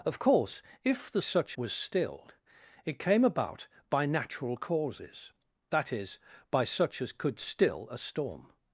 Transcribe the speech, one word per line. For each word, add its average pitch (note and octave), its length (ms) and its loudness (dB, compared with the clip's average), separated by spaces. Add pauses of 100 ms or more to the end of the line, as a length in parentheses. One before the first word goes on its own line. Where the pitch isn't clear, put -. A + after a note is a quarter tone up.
Of D#3 140 -2
course, E3+ 420 4 (220)
if C4 280 -2
the G3 100 0
such - 380 0
was A#2+ 180 -4
stilled, - 600 -4 (500)
it D#3+ 140 -6
came G#3+ 260 6
about A#2+ 420 0 (220)
by C#3+ 160 4
natural C3 520 -2
causes - 760 -6 (440)
that D3+ 160 0
is, G2+ 280 -6 (320)
by C3 120 4
such - 380 0
as B2 100 -4
could C3 260 -2
still - 540 0
a B2 60 -8
storm. F#2+ 560 -8 (220)